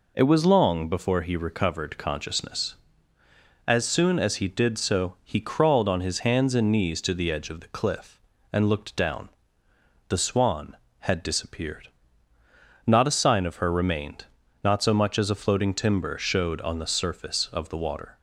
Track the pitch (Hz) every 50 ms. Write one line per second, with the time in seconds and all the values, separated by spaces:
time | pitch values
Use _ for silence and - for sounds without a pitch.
0 | _ _ _ - 131 139 160 160 156 180 196 190 151 98 85 82 80 80 92 87
1 | - - 92 90 82 85 87 82 82 80 - - 101 90 78 82 76 71 - -
2 | - 80 71 73 - - - - - - - - - - - - _ _ _ _
3 | _ _ _ _ _ _ _ _ _ _ _ _ _ - 120 120 117 - - -
4 | 170 180 185 160 90 107 - - 98 92 - - 120 120 113 - - - 107 92
5 | 92 90 - _ _ - - 123 - - - - 156 160 147 123 107 101 92 90
6 | 90 92 90 - - 120 120 131 135 135 123 123 110 107 107 110 95 85 80 -
7 | - - 90 87 87 82 78 76 73 - 82 80 - - - - - 101 85 -
8 | - - _ _ _ _ _ _ _ _ - 104 107 104 107 101 - - - -
9 | 90 80 69 - - - _ _ _ _ _ _ _ _ _ _ _ _ _ _
10 | _ _ 98 90 - - - 123 127 113 82 76 73 71 - _ _ _ _ _
11 | - - 95 82 - - 78 - - - - - 82 76 76 - - - _ _
12 | _ _ _ _ _ _ _ _ _ _ _ _ - _ _ _ _ 120 113 117
13 | 131 147 143 - - 147 120 98 92 85 - - 92 87 87 87 90 90 82 76
14 | 73 73 - - - _ _ _ _ _ _ _ - 101 101 101 - 117 107 104
15 | 104 101 - - 104 98 104 - - - 101 98 101 98 95 - - 110 104 92
16 | 80 76 76 - - - - 95 87 85 80 - - 82 82 82 80 - - -
17 | - 87 80 - - 76 - - - - - 85 80 - - 82 80 76 71 -
18 | 50 - - _